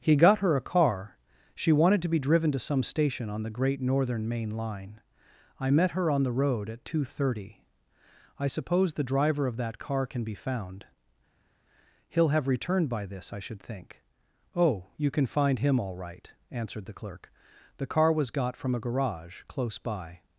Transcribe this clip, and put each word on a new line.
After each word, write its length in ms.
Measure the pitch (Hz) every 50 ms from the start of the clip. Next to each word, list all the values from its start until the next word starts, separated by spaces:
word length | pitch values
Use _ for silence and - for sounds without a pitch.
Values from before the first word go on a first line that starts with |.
| -
"He 120 | 156 156
got 240 | 139 160 185 214 -
her 160 | 202 185 151
a 60 | 131
car, 540 | - - - 180 165 123 101 92 98 - - _ _ _ _ _ _ _ _
she 180 | - - 165
wanted 300 | 156 143 160 185 202 190
to 60 | 160
be 100 | 165 165
driven 340 | 156 127 135 160 165 160 156 135
to 60 | 131
some 220 | - - 147 131
station 480 | 123 - - - 151 143 - - 120 104
on 140 | 104 110 107
the 80 | 110
Great 300 | 107 120 131 135 139 139
Northern 460 | 131 127 135 139 135 120 120 113 110
main 220 | 113 120 117 113 107
line 500 | 110 113 113 113 104 98 95 101 104 110 _ _ _ _ _ _ _ _ _ _ _ _
I 100 | 135 135
met 220 | 139 151 180 175
her 180 | - 185 180 160
on 140 | 143 139 139
the 80 | 127
road 400 | 117 127 139 143 127 110 104 113
at 120 | 113 120 _
two 220 | - - 156 139
thirty. 640 | - - - 139 135 117 110 98 95 - _ _ _ _ _ _ _ _ _ _ _ _ - - _ _ -
I 80 | 143
suppose 480 | 143 - 160 135 - 175 185 190 175 -
the 100 | - 139
driver 420 | 117 135 135 147 156 147 147 143
of 120 | 127 113
that 200 | 117 120 113 110
car 280 | - - - 143 135 135
can 180 | - - 123 113
be 120 | 110 104
found? 500 | - - 135 131 117 98 90 92 98 - - _ _ _ _ _ _ _ _ _ _ _ _ _ _ _ _ _ _ _ _ _ _ _
he'll 220 | _ - 165 165 147
have 180 | 147 156 123
returned 400 | 135 131 127 - - 185 190 165
by 160 | 127 117 107 101
this, 300 | 90 98 92 - - 101
I 60 | 101
should 200 | - - 113 98
think." 420 | - - 110 92 85 - - _ _ _ _ _ _ _ _ _ _ _ _
"Oh, 300 | 175 175 156 113 92 90 _ _
you 140 | - 147 143
can 160 | - 151 139
find 340 | 123 - 147 143 139 135 110
him 180 | 117 143 135
all 180 | 123 104 95 90
right," 360 | 90 90 87 87 87 - - - _ _ _
answered 360 | - 123 113 107 - 110 95
the 100 | - 101
clerk. 340 | - - 101 85 87 - _ _ _ _ - - - - - _
"The 100 | - 139
car 240 | - - 156 156 165
was 200 | 160 156 143 123
got 260 | - 143 127 127 -
from 180 | - - 127 123
a 60 | 120
garage 600 | 117 123 120 131 135 120 92 80 82 85 - -
close 360 | - - - 143 123 113 -
by." 420 | - _ 120 107 95 85 82 85 - _ _ _